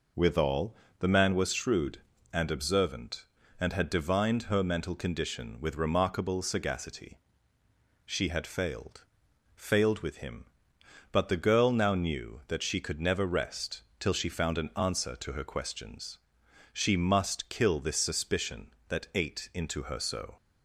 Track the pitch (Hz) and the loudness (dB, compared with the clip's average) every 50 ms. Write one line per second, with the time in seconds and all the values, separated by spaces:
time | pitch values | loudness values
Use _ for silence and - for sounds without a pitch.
0 | _ _ _ - 85 87 85 85 76 69 67 71 87 110 - - _ _ _ _ | _ _ _ 4 4 4 6 4 2 4 2 0 -2 -4 -8 -16 _ _ _ _
1 | 92 92 98 98 95 95 92 92 95 - - - - 131 113 87 73 65 - - | 2 4 6 6 6 6 4 2 2 0 -2 -4 0 2 2 2 2 -2 -6 -12
2 | - _ _ _ _ _ - 85 82 76 80 71 71 71 95 98 95 80 65 62 | -20 _ _ _ _ _ -2 -2 0 0 -2 -4 -2 0 2 2 2 2 -2 -10
3 | 58 - - - - _ _ _ _ _ _ - 90 87 87 95 87 78 - 87 | -12 -12 -14 -14 -14 _ _ _ _ _ _ -2 -2 -2 0 0 -2 0 0 -2
4 | 73 85 92 98 104 110 113 120 - - 101 98 92 90 87 85 82 90 85 - | 0 2 2 2 4 2 0 0 0 0 0 2 2 2 0 -2 -2 -6 -6 -4
5 | - 90 85 85 76 - - - 62 57 57 58 71 78 71 71 80 78 82 90 | -4 -4 -2 -2 -4 -4 -6 -8 -10 -12 -10 -4 -4 -4 -2 0 -2 2 4 2
6 | 95 90 - - 92 95 92 92 90 - - 98 78 76 65 - - - - - | 2 2 0 -4 -4 -2 -4 -2 -4 -4 -4 -2 -2 -4 -6 -6 -8 -14 -14 -16
7 | - - - _ _ _ _ _ _ _ _ _ _ _ _ _ _ _ _ _ | -16 -18 -20 _ _ _ _ _ _ _ _ _ _ _ _ _ _ _ _ _
8 | _ - - - 101 82 87 80 - - - - 92 82 64 - - - _ - | _ -8 -2 -2 0 0 0 -2 -4 -4 -4 -2 -2 -2 -2 -6 -12 -16 _ -20
9 | _ _ _ _ _ _ _ _ _ _ _ - - - - 104 107 110 110 - | _ _ _ _ _ _ _ _ _ _ _ -18 -2 2 4 4 4 4 2 0
10 | - 76 - - - 65 57 57 - _ _ _ _ _ _ _ _ - - - | -4 -8 -6 -6 -12 -10 -10 -12 -16 _ _ _ _ _ _ _ _ -20 -20 -20
11 | - _ - 101 90 - 98 85 - 107 110 117 120 127 123 113 107 101 98 90 | -20 _ 2 2 2 2 -2 2 4 6 8 8 6 6 4 4 4 4 4 2
12 | 87 82 76 65 58 57 57 69 - - 82 76 - - - 92 - - 85 73 | 2 0 0 -2 -6 -10 -14 -16 -6 -6 -4 -4 -2 -2 -2 -2 -2 -4 -6 0
13 | 80 90 95 92 98 90 87 80 - - - - - - - - _ _ _ _ | 0 0 2 2 0 0 0 0 0 -2 -6 -8 -8 -8 -10 -14 _ _ _ _
14 | - 104 90 - - 85 - - 85 82 82 82 78 76 - - 92 92 87 - | 0 0 0 2 -2 -4 -2 0 0 0 2 0 -2 -4 -2 0 0 0 0 -2
15 | - - 64 - - - 69 76 69 - - - 64 - - - 58 53 - - | -4 -6 -8 -8 -8 -8 -6 -6 -8 -6 -6 -6 -6 -6 -10 -10 -12 -12 -12 -12
16 | - - - _ _ _ _ _ _ _ _ - - _ _ - - 110 101 87 | -14 -14 -14 _ _ _ _ _ _ _ _ -20 -20 _ _ -2 2 2 4 4
17 | 87 90 98 98 92 - - - - _ - - 123 104 82 73 69 78 73 - | 4 4 4 4 4 0 -6 -8 -8 _ -2 2 4 4 4 2 -2 -2 -2 0
18 | - - 78 - - _ 98 90 - - - 53 50 - _ _ _ _ 87 82 | -2 -2 -2 -4 -2 _ -2 -2 -2 -6 -8 -12 -16 -18 _ _ _ _ -6 -6
19 | - - - 101 82 71 - - - - - 90 82 - - 76 65 - 62 58 | -6 -4 -2 -2 -2 -2 -4 -12 -14 -8 -6 -6 -6 -4 -6 -8 -6 -6 -6 -6
20 | - - - 55 50 - - _ _ _ _ _ | -6 -6 -6 -8 -10 -10 -14 _ _ _ _ _